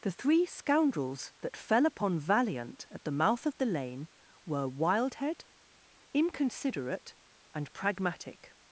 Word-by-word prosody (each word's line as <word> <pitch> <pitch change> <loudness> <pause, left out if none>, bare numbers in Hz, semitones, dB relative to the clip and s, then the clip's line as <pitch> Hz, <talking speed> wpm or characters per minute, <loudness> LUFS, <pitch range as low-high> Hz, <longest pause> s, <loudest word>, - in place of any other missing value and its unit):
The 195 - -1
three 305 - +4
scoundrels 275 - +1
that - - -6
fell 235 +7 +4
upon 200 - +1
Valiant 175 - 0
at - - -14
the 155 - -3
mouth 215 - +2
of 300 - -1
the 265 - +1
lane 140 - -3 0.4
were 140 -4 -1
Wildhead, 230 - 0 0.7
Inconsiderate, 275 - -1 0.4
and 150 -2 -6
Pragmatic. 190 -3 -3
200 Hz, 125 wpm, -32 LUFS, -, 0.7 s, three